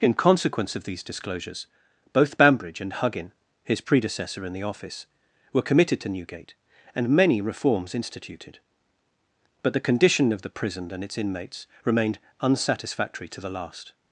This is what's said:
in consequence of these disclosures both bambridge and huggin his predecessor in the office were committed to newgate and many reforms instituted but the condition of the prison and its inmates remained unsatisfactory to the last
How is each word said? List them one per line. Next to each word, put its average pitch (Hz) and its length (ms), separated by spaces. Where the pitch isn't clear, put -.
in 123 140
consequence 170 600
of 101 100
these 92 180
disclosures - 640
both 147 280
bambridge 123 420
and 98 140
huggin 98 400
his 113 160
predecessor 104 680
in 90 60
the 95 100
office - 460
were 127 120
committed 160 380
to 110 60
newgate 87 460
and 120 160
many 151 320
reforms 101 540
instituted - 640
but 127 100
the 127 60
condition 123 520
of 98 100
the - 120
prison 90 380
and 95 120
its 101 140
inmates 98 480
remained 113 360
unsatisfactory 127 880
to - 120
the 95 100
last 90 420